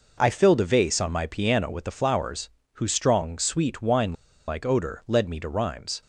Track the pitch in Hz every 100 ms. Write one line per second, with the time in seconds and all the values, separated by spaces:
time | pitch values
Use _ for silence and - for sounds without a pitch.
0 | _ - 123 - 196 143 90 127 85 -
1 | 85 85 82 - 104 120 82 85 98 -
2 | 135 117 65 - - _ _ - 113 -
3 | 131 110 80 85 - 165 147 - 110 123
4 | 104 82 _ _ - 78 127 131 80 -
5 | - 117 95 80 78 90 110 62 - -